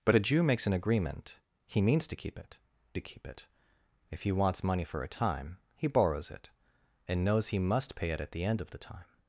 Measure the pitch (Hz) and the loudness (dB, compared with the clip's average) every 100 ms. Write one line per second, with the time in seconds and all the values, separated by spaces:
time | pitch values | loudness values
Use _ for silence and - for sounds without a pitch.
0 | - 113 98 151 165 120 - 92 101 113 | 6 4 6 4 4 2 2 0 2 0
1 | 78 - - - _ _ _ 107 101 156 | 0 -6 -12 -18 _ _ _ 2 4 4
2 | - - - - - - _ _ _ 95 | 0 -4 -8 -10 -18 -20 _ _ _ -10
3 | - - - - - _ _ _ _ _ | -10 -16 -14 -14 -18 _ _ _ _ _
4 | _ - 104 95 95 90 95 90 82 76 | _ -4 -2 2 2 2 -2 -2 -2 -6
5 | 65 - 110 71 71 90 _ _ 156 131 | -8 -2 -2 -2 -8 -14 _ _ 0 2
6 | 92 71 - - - _ _ _ _ _ | 2 0 -6 -12 -18 _ _ _ _ _
7 | - 90 92 107 - 101 92 117 - - | -4 0 2 2 0 0 0 0 -2 -4
8 | 85 78 76 82 92 113 117 - - 85 | -4 -4 -6 -4 -2 -2 -4 -12 -14 -18
9 | - _ | -18 _